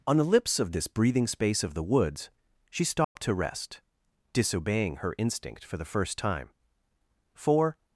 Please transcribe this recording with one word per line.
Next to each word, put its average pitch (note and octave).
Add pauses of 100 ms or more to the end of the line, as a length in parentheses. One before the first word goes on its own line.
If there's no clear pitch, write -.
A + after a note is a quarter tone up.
On C#3+
the D3+
lips G3+
of G2
this E2+
breathing A#2+
space G#2+
of D#2
the D#2+
woods F2 (400)
she -
stopped -
to G#2+
rest, - (520)
disobeying G#2
her F#2
instinct -
for -
the D#2
first -
time. D#2 (840)
For D#3 (180)